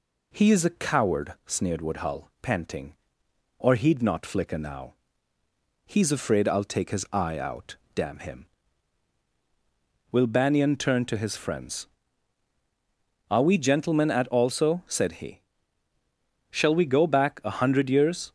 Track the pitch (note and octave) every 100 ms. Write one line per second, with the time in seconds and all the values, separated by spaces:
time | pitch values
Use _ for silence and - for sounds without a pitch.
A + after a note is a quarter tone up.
0 | _ _ _ - G#3+ G3+ E3 - - D3
1 | G#2 D2 C#2+ - - - F#2 D#2+ D#2+ D#2
2 | D#2+ C#2+ - _ - G2 D#2+ D2+ C#2 -
3 | _ _ _ _ _ _ B2 A#2+ C#3+ C#3+
4 | A2+ E2+ - G2 E2 E2 D2+ C2+ B1+ _
5 | _ _ _ _ _ _ _ _ _ G#3
6 | E3+ C#3+ - G#2 G#2 F#2 G#2 - F2+ G2+
7 | - G2+ E2+ D#2 C2+ B1 - - _ -
8 | D#2 C#2+ - B1+ - _ _ _ _ _
9 | _ _ _ _ _ _ _ _ _ _
10 | _ A#2+ B2 B2 C#3 C#3+ C#3+ C#3 - B2+
11 | B2 G#2+ G#2+ - - C#2+ B1 - - _
12 | _ _ _ _ _ _ _ _ _ _
13 | _ _ _ G#2 D3 G3 C3 D3 D#3+ D3+
14 | D3+ A#2+ B2+ B2 B2 - D#3 F3 - -
15 | F#2 E2 C2+ - _ _ _ _ _ _
16 | _ _ _ _ _ - D#3 D#3+ D#3+ C3
17 | E3 C#3 C#3+ - G#2 - B2+ C3+ C3+ C3+
18 | D3+ F3+ -